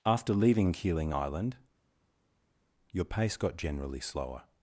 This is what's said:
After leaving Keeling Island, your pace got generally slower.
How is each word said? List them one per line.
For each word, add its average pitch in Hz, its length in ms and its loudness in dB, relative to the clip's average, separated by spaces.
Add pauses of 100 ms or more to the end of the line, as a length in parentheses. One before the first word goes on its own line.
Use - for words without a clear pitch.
After 113 300 2
leaving 104 400 4
Keeling 80 400 0
Island, 71 460 -4 (1300)
your 90 140 -2
pace 110 320 -2
got - 180 -2
generally 69 460 -6
slower. 65 420 -8 (200)